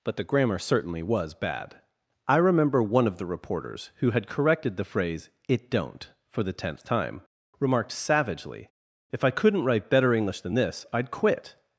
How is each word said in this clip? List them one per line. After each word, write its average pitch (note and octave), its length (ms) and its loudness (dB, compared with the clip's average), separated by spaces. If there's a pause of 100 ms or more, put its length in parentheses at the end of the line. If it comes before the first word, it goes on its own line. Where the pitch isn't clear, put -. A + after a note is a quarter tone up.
But A2 140 -4
the G2+ 60 -4
grammar A#2+ 360 2
certainly E2+ 440 0
was F2 300 -2
bad. C#2 420 -6 (520)
I C3+ 100 4
remember D#3 440 4
one A2+ 260 4
of F#2 100 -2
the F#2+ 80 -6
reporters D#2+ 720 -8
who A#2+ 140 2
had A2 180 -2
corrected C#3+ 480 0
the G2 80 -4
phrase F2 440 -4 (180)
"it - 220 0
don't" E2+ 400 -4 (180)
for - 140 -4
the F#2 120 -2
tenth D#2+ 300 -8
time D2+ 380 -4 (380)
remarked C3 320 0
savagely, E2 760 -4 (420)
"If - 120 -4
I C3+ 60 4
couldn't G3 360 2
write A#2 260 2
better C3 200 6
English G#2+ 300 0
than F#2 140 -4
this, A2 400 0
I'd A#2+ 180 -2
quit." - 460 -2 (220)